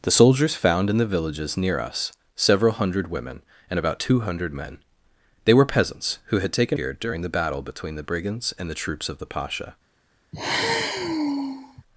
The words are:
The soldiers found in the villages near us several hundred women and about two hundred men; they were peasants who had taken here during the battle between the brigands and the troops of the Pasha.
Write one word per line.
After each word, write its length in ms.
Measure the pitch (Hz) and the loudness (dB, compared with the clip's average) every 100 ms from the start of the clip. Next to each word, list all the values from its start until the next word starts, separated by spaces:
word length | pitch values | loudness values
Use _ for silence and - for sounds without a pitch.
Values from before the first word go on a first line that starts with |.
The 80 | - | 2
soldiers 440 | - 120 131 156 | 8 8 8 0
found 340 | - 92 85 98 | 2 2 2 2
in 80 | 110 | 0
the 80 | |
villages 520 | 113 92 80 76 76 - | 2 0 -2 -4 -6 -2
near 220 | 92 76 | -2 -2
us 320 | 58 - - - _ | -4 -6 -8 -10 _
several 380 | - - 98 113 | -2 2 4 4
hundred 360 | 110 98 92 82 | 2 -2 -2 -4
women 340 | 78 62 62 _ - _ | -6 -8 -14 _ -20 _
and 80 | 90 | -2
about 220 | 80 78 | -2 -4
two 220 | - 127 | 2 2
hundred 300 | 101 87 87 | 2 -4 -4
men; 280 | 69 - - _ _ _ _ _ _ | -6 -10 -14 _ _ _ _ _ _
they 80 | - | 6
were 120 | 120 | 8
peasants 520 | 139 131 90 - - - - | 8 4 0 -2 -8 -8 -2
who 100 | 104 | -2
had 120 | 95 | 0
taken 280 | - 123 | 0 0
here 200 | 147 127 | 0 -4
during 300 | 67 117 85 | -4 -6 -4
the 100 | 87 | -4
battle 300 | 87 80 69 | -2 -2 -4
between 320 | 67 - 82 | -8 -10 -8
the 80 | 78 | -8
brigands 500 | 71 85 98 110 - - | -4 -4 -4 -6 -8 -6
and 100 | 87 | -8
the 60 | |
troops 340 | 76 - 76 - | -6 -6 -6 -8
of 80 | 73 | -8
the 80 | |
Pasha. 500 | - 76 71 - - - _ _ _ _ _ - - - 453 453 427 403 349 320 294 277 277 269 262 262 - | -8 -6 -6 -8 -10 -16 _ _ _ _ _ -10 -4 -2 0 -2 -4 -6 -4 -2 -2 -2 -4 -8 -14 -20 -20